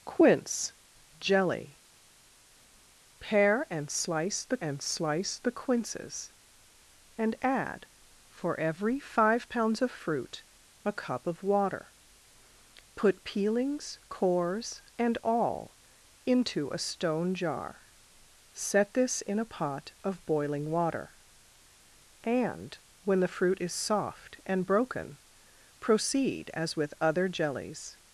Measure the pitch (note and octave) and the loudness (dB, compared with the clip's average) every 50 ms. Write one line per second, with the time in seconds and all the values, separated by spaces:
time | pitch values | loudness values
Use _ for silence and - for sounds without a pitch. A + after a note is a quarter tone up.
0 | _ - - - E4 C4 E3+ C3 - - - - - - - - - - - - | _ -6 4 6 8 8 8 6 2 -6 -4 -4 -4 -6 -8 -14 -20 -20 -20 -20
1 | - - - D#3+ - F#3 G3 G3 F#3+ E3+ C3 - - D3 - - - - - - | -20 -20 -18 -6 0 2 2 4 4 2 -2 -4 -6 -12 -18 -20 -20 -20 -20 -20
2 | - - - - - - - - - - - - - - - - - - - - | -20 -20 -20 -20 -20 -20 -20 -20 -20 -20 -20 -20 -20 -20 -20 -20 -20 -20 -20 -20
3 | - - - - - - A3 G3+ G3+ G3+ G#3 B3 D#4 - F3+ D#3 D3 D3 - - | -20 -20 -20 -16 -6 2 4 6 6 6 4 2 0 -2 -4 -4 -4 -4 -4 -4
4 | - - E3 D#3 D#3+ G3+ - - - - C4 B3 F3 D3+ C#3 C#3+ - - - - | -2 0 0 0 0 -2 -4 -6 -4 -4 -4 -2 -2 -4 -4 -4 -4 -6 -4 -2
5 | E3+ D#3 D3 E3 G3 - - - - B3 A#3+ - - - B3 A#3+ G#3+ - - - | 0 0 0 0 -2 -4 -6 -4 -4 -4 -4 -4 -2 0 0 0 0 -4 -8 -10
6 | - - - - - - - - - - - - - - - - - - - - | -10 -10 -12 -12 -12 -14 -18 -20 -20 -20 -20 -20 -20 -20 -20 -20 -20 -20 -20 -20
7 | - - - - A3 A3 A3+ - - B3+ C4+ A3 D3+ - - - - - - - | -20 -16 -4 -2 0 0 0 0 0 0 2 0 -2 -4 -6 -10 -16 -20 -20 -20
8 | - - - - - - - - - E3+ C#3+ - D#3 D#3+ D#3 E3+ G3+ A3+ B3+ C#4+ | -20 -20 -20 -20 -20 -20 -14 -4 -2 -2 0 0 0 -2 -2 0 -2 -2 -2 -2
9 | - - - - A3 G#3+ A3+ A#3+ - - - A#3+ A3 A3 A3+ - C4 B3+ - - | -6 -2 2 4 6 6 4 2 0 -4 -2 0 2 2 2 2 0 -2 -2 -6
10 | - F3 D#3 C3+ - - - - - - - - - - - - - G#3 G3+ - | -4 -2 -2 -2 -4 -8 -14 -18 -18 -20 -20 -20 -20 -20 -20 -6 -6 -6 -6 -4
11 | - - C3 B2 - F3 E3+ - - F#3+ G3+ G3+ G3+ F#3+ - - - - - - | -6 -4 -6 -2 -2 -4 -6 -2 0 2 2 2 2 0 -2 -6 -10 -14 -20 -20
12 | - - - - - - - - - - - - - - - - - - - - | -20 -20 -20 -20 -20 -20 -20 -20 -20 -20 -20 -20 -20 -20 -20 -20 -20 -18 -6 2
13 | - G3 F#3 - - - - G#3 G3 G#3+ A3 A#3+ B3+ C#4 C#4+ D4+ - - - - | 4 4 4 2 -8 -6 -2 0 0 2 2 0 0 0 -2 -4 -8 -12 -14 -14
14 | - - - - G3+ F#3 F3+ F3 F3 F3 F#3 A3 A#3 - - - - - - - | -16 -16 -4 0 2 4 4 4 2 0 -2 -4 -6 -8 -12 -14 -18 -16 -4 -2
15 | A#3 A#3+ A3+ - - A3+ A3+ A#3+ G3+ C3+ F#2 - - - - - - - - - | 0 0 0 0 0 0 2 2 2 0 0 -4 -8 -12 -16 -20 -20 -20 -20 -20
16 | - - - - - B3+ B3+ B3+ A#3+ - - E3 D3 - - - - - - - | -20 -20 -20 -6 0 2 2 4 2 2 -2 -2 -2 -2 -4 -4 -6 -6 -4 -2
17 | - E3+ D#3 D#3+ E3+ F3+ F#3+ F3+ F3+ D#3+ C3+ - E2+ - - - - - - - | -2 0 0 0 0 0 -2 0 -2 -2 -2 -2 -6 -8 -10 -14 -20 -20 -20 -20
18 | - - - - - - - - - - - - - - - G3+ G#3 G3+ - B3+ | -20 -20 -20 -20 -20 -20 -20 -20 -20 -20 -12 -8 -6 2 4 4 2 4 2 0
19 | B3+ B3+ - - - - G3+ G#3+ A3+ - - - E3+ C#3+ C#3 C#3 - - - - | 2 2 0 -4 -4 -2 -2 -2 -2 -4 -4 -4 -4 -2 -2 -6 -10 -14 -20 -6
20 | - G3 F#3 F3 - - D#3 D3+ D3 D3 D3 C#3+ D3 D3+ D#3+ E3+ E3+ E3 - - | -6 -6 -6 -6 -2 0 0 2 2 0 -2 -4 -2 -2 0 2 2 0 0 -4
21 | C#2 - - - - - - - - - - - - - - - - - - - | -8 -10 -16 -20 -20 -20 -20 -20 -20 -20 -20 -20 -20 -20 -20 -20 -20 -20 -20 -20
22 | - - - - - A3+ A#3+ B3+ A#3+ E3 E2+ D#2+ F#2 B2+ - - - - - - | -20 -20 -20 -6 -2 0 2 2 2 0 -2 -6 -10 -12 -14 -16 -20 -20 -20 -6
23 | - G#3+ F#3+ F#3 F3+ F3 - - F#3+ F3+ F#3+ - F3+ F3 - - - - G#3+ G3+ | 0 2 4 4 2 0 0 2 2 2 2 2 -2 -4 -4 -6 0 0 0 0
24 | D3+ G2+ - - - - - - - - F#3+ F#3 F3+ F#3 F#3+ G#3 B3+ B3 - - | 0 -4 -8 -12 -18 -20 -20 -14 -6 -2 -2 -2 2 4 4 4 4 2 -2 -6
25 | D#2 - D3 - - - - - - - - - - - - - - - A3 G#3+ | -6 -8 -12 -16 -20 -20 -20 -20 -20 -20 -20 -20 -20 -20 -20 -6 2 2 2 4
26 | - - - C4+ C4+ G3 G2+ D#2+ - - - D#3+ D#3+ E3 - E3 D3 C#3+ - - | 2 0 0 0 0 0 -2 -4 -8 -8 -4 -4 -4 -2 -2 -2 -2 -2 -2 0
27 | E3 D#3+ D3+ F3+ F3+ F#3+ F3 - D#3+ D3 C3 G#2+ F2 F2+ D3+ - - - - - | 2 2 2 2 0 0 0 0 -2 -2 -2 -4 -8 -10 -12 -12 -14 -16 -18 -20
28 | - - | -20 -20